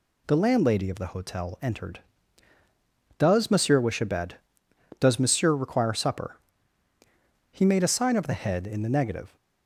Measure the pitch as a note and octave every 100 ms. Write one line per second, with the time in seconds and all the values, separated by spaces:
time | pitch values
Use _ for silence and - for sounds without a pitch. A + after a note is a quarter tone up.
0 | _ _ - D3 A3 B3+ C3+ G#2 F#2+ F#2
1 | F2+ F#2 F#2 F#2 F2 F2+ C3 G#2+ F#2 -
2 | _ _ _ _ _ _ _ _ _ _
3 | _ _ D3+ G#3+ A3 G3 - C#3+ A#2+ -
4 | G#2+ F#2 F2 - _ _ _ _ _ -
5 | C3+ B2 B2+ - E3 D3 C3 B2+ A2+ A2+
6 | C#3+ - - - _ _ _ _ _ _
7 | _ _ _ _ _ - F#3+ F#3+ F3+ -
8 | B3 A3+ D3+ - - F2+ F#2+ G#2+ A2 C#3+
9 | A#2 F#2 G#2 _ _ _